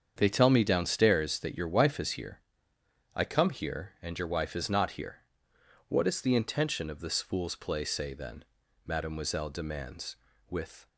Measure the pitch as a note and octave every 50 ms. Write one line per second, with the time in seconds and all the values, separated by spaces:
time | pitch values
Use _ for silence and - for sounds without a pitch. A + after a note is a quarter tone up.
0 | _ _ _ - G2+ G2 - - B2 C3 C3+ A#2+ G#2+ G#2 F#2+ F2+ F2 - - -
1 | A2 A2 F#2+ D#2+ D#2 - - - - - - - F2 E2 E2+ G#2+ C3+ D3 - -
2 | D#2 - - - A1+ G1+ - _ _ _ _ _ _ _ _ _ _ _ _ _
3 | _ _ _ - G2+ - - D3 F3 F#3 C3 - - C#2+ - D#2 E2+ - _ _
4 | - E2+ E2+ F2 F2+ E2 E2+ E2 D#2 D#2 - F2 D#2+ - G2+ G2+ F#2+ F2+ - -
5 | - - - _ _ _ _ _ _ _ _ _ _ _ - _ _ _ - C3+
6 | E3+ F#3 - - - C3 B2 A#2+ G#2+ - - D3 - D3+ - - D#2+ D#2 D2+ D#2
7 | E2 D#2+ - - - _ F#2 F#2 F2 E2 - - - - - D2+ D2+ - - -
8 | D2 C#2+ C#2 C2 C#2+ B1 A1+ - - _ _ _ _ _ _ _ _ - D#2+ D#2+
9 | D#2 D#2+ D#2 D#2 D2+ - - D#2+ D2+ D2+ D2 E2 D#2+ D#2 D2 C#2+ C2+ B1+ C#2 C2
10 | - - - _ _ _ _ _ _ _ F2+ F2 E2 - - - - _ _